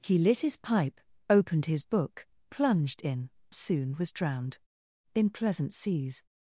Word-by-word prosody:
He 185 -3 +3
lit 215 +8 +5
his 305 -1 0
pipe, 200 - 0 0.3
Opened 185 -7 +5
his 155 -3 0
book, 220 - -2 0.2
plunged 190 - +1
in 130 -4 -4 0.2
soon 135 -7 +2
was 175 -1 -1
drowned 130 -7 -3 0.6
In 220 -2 +3
pleasant 200 -7 -2
seas 145 -12 -2
170 Hz, 140 wpm, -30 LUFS, 140-210 Hz, 0.6 s, lit